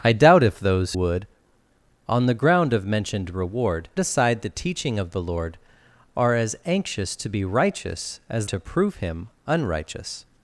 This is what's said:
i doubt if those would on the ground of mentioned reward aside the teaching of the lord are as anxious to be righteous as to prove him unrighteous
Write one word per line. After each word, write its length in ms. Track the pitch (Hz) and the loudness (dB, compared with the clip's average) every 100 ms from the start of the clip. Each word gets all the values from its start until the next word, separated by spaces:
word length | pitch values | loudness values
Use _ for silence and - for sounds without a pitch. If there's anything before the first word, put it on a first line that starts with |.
i 100 | 120 | 2
doubt 280 | 113 151 180 | 6 8 8
if 180 | 117 - | 6 2
those 360 | 98 92 92 | 2 2 2
would 340 | 92 87 87 - _ _ _ _ _ _ _ - | 0 0 -2 -6 _ _ _ _ _ _ _ -2
on 200 | 123 123 | 0 2
the 60 | |
ground 380 | 117 147 180 156 | 2 2 4 2
of 140 | 113 98 | 0 0
mentioned 440 | 107 101 104 90 | -2 -2 -6 -4
reward 600 | 92 90 113 113 82 82 - | -4 -4 -2 -2 -2 -4 -6
aside 420 | 180 - 120 117 | -2 0 2 0
the 80 | 107 | -4
teaching 500 | - 175 180 143 107 | -6 -6 -4 -4 -4
of 120 | 87 | -2
the 100 | 95 | -4
lord 360 | 87 85 82 - _ _ _ _ _ | -4 -4 -4 -10 _ _ _ _ _
are 200 | - 120 | -2 0
as 200 | 117 110 - | 2 -2 -4
anxious 520 | 170 190 - - 95 - | -4 -4 -2 -6 -6 -6
to 120 | 113 | -6
be 140 | 101 | -4
righteous 760 | 95 113 196 - 87 87 - - _ | -2 0 0 -2 -10 -8 -10 -14 _
as 160 | 117 | -6
to 140 | 104 98 | -4 -6
prove 380 | - - 202 - | -4 -2 -2 -2
him 320 | 90 82 92 _ - | -6 -6 -12 _ -4
unrighteous 760 | 165 117 80 78 - - - - _ | -2 0 -4 -6 -12 -12 -16 -18 _